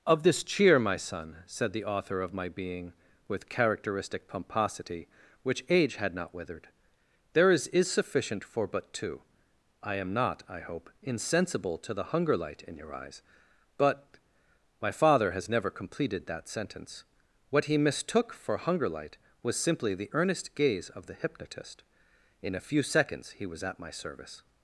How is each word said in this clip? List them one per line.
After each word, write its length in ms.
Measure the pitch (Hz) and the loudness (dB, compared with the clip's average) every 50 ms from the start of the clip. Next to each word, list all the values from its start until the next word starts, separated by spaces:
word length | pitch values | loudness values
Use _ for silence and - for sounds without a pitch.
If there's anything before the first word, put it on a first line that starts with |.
| _ | _
"Of 180 | - 160 156 151 | 4 4 6 6
this 200 | 180 147 - - | 4 4 4 -2
cheer, 360 | - - - 202 190 160 131 | -4 2 6 8 8 8 8
my 180 | 113 101 92 | 6 4 0
son," 460 | 82 - - 101 85 80 80 - 82 87 | -2 -4 -6 -8 -8 -8 -10 -14 -16 -18
said 280 | - - - 123 104 92 | -16 -4 -2 -2 -2 -2
the 120 | 110 95 | -4 -4
author 360 | 104 101 98 - - 101 92 | -2 -2 -2 -2 -2 -2 -2
of 120 | 92 87 95 | -2 -4 -4
my 160 | 95 90 90 | -6 -6 -6
being, 440 | 82 - 92 90 90 90 87 87 - _ _ _ _ _ _ | -6 -6 -6 -6 -6 -8 -10 -12 -14 _ _ _ _ _ _
with 220 | - 101 92 - _ | -6 -6 -6 -6 _
characteristic 760 | - - 120 110 104 - - 107 98 98 92 - - 92 _ | 2 4 4 4 4 0 -2 -4 -4 -4 -4 -4 -8 -10 _
pomposity, 800 | - - 98 90 - - 110 107 101 - - - - 87 85 80 _ _ - - - _ _ _ | -8 -8 -8 -8 -2 0 0 0 0 -2 -8 -10 -8 -8 -10 -10 _ _ -20 -20 -20 _ _ _
which 200 | 131 127 - - - | -2 -2 -2 0 2
age 280 | 175 180 160 120 - | 4 4 4 2 0
had 180 | - 104 95 87 | -2 -4 -4 -2
not 180 | 90 87 - - | -4 -8 -8 -8
withered, 360 | 90 82 80 85 76 - - _ _ _ _ _ _ _ _ _ _ _ _ _ | -12 -10 -10 -12 -14 -14 -20 _ _ _ _ _ _ _ _ _ _ _ _ _
"there 180 | 156 180 190 | 6 8 8
is 160 | 180 151 - | 6 4 2
is 240 | - - 175 185 180 | 2 2 2 2 4
sufficient 520 | - - - - - 135 - - 110 95 - | 0 -2 -2 2 0 -2 0 0 -6 -6 -6
for 220 | - - 117 104 | -6 -2 -2 -2
but 280 | 87 - 95 - _ - | 0 -2 -4 -4 _ -10
two. 280 | - - 92 69 65 _ _ _ _ _ _ _ _ _ _ _ _ - | -6 -6 -6 -6 -8 _ _ _ _ _ _ _ _ _ _ _ _ -6
I 140 | 104 101 | -4 -4
am 140 | 98 95 92 | -2 -2 -2
not, 300 | 98 120 127 101 80 - - - | 0 0 0 0 -2 -6 -12 -14
I 120 | 92 85 | -12 -12
hope, 280 | - - 85 82 _ - _ _ - | -10 -8 -10 -10 _ -14 _ _ -6
insensible 760 | 135 123 107 - - - 170 185 - - 113 87 92 82 | -6 -4 -4 -2 2 2 2 2 2 0 -4 -2 -2 -4
to 160 | - - - 107 | -4 -6 -6 -4
the 160 | 98 90 - | -4 -4 -2
hunger 260 | - 165 175 151 123 | 0 0 2 2 2
light 280 | 87 82 76 71 - - | 2 0 -6 -8 -12 -14
in 140 | - 85 | -14 -14
your 180 | 73 78 78 69 | -12 -12 -10 -10
eyes, 260 | 65 65 69 - - _ _ - _ _ _ _ _ _ _ _ | -10 -10 -12 -16 -18 _ _ -20 _ _ _ _ _ _ _ _
but" 400 | - 143 139 135 139 - _ - _ _ _ _ _ _ _ _ _ _ _ _ _ | 2 2 2 2 0 -10 _ -20 _ _ _ _ _ _ _ _ _ _ _ _ _
My 100 | 113 104 | -4 -4
father 420 | 95 - 156 156 147 123 110 92 87 | 2 4 6 6 6 6 4 2 0
has 140 | 92 87 | -2 -2
never 220 | - 113 117 92 98 | 0 0 0 0 0
completed 560 | - - 98 - - - 147 113 101 87 - | -4 -6 -12 -10 -4 -4 -2 -2 -2 -4 -4
that 240 | - 82 80 - - | -6 -8 -8 -8 -8
sentence; 540 | - 110 104 98 - - - - - - - _ _ _ _ _ _ _ _ _ | -6 -6 -6 -6 -10 -14 -14 -14 -16 -18 -18 _ _ _ _ _ _ _ _ _
what 140 | 131 147 - | 2 2 4
he 120 | 147 151 | 4 2
mistook 560 | 147 147 151 - - - - - 226 240 - - | 4 4 4 2 0 -6 2 2 2 2 2 -8
for 240 | - - - 107 | -10 -4 -4 -4
hunger 320 | - - 165 180 175 131 92 | -2 0 0 0 0 0 -2
light 300 | 80 78 76 76 - _ _ _ _ _ - | -2 -6 -8 -12 -16 _ _ _ _ _ -4
was 120 | 120 113 | -2 -2
simply 380 | - - 165 165 - 127 107 95 | 0 0 0 0 2 0 -2 -2
the 160 | 90 104 - - | -2 -4 -4 0
earnest 420 | 147 175 190 175 - - - _ | 0 0 0 0 -2 -6 -10 _
gaze 320 | - 147 139 104 90 82 | 2 2 2 2 0 -6
of 200 | - - 98 90 | -10 -14 -14 -14
the 80 | - 76 | -14 -8
hypnotist. 680 | - - - - - - - - - - - - - _ _ _ _ _ _ _ _ _ _ _ _ | -6 -6 -6 -6 -10 -16 -14 -14 -14 -14 -14 -18 -20 _ _ _ _ _ _ _ _ _ _ _ _
In 140 | - 98 95 | -6 -6 -6
a 80 | 90 - | -6 -6
few 200 | - 147 151 127 | 0 0 0 0
seconds 480 | - - 160 143 - - 65 - - | 2 2 0 0 0 -6 -12 -12 -18
he 140 | - - 101 | -12 -10 -10
was 180 | 90 82 78 90 | -10 -8 -8 -8
at 160 | 92 - - | -8 -8 -10
my 100 | 85 80 | -14 -14
service. 540 | 76 - - 80 71 65 67 - - - _ _ _ _ | -14 -12 -12 -12 -12 -12 -16 -18 -20 -20 _ _ _ _